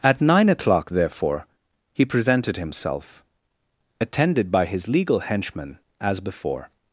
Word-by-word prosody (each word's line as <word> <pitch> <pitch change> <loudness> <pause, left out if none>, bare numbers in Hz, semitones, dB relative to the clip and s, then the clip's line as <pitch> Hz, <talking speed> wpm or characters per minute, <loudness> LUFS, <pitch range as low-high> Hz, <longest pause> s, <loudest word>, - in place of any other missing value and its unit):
At 135 0 +5
nine 170 +7 +6
o'clock, 180 - +2
therefore, 75 0 -2 0.5
he 135 - +3
presented 125 -3 +1
himself, 80 -5 -6 0.7
attended 145 - +1
by 95 -2 +3
his 90 +1 -5
legal 180 +3 +2
henchmen 90 -9 -6 0.2
as 100 -2 -2
before. 95 -1 -7
105 Hz, 120 wpm, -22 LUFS, 95-145 Hz, 0.7 s, nine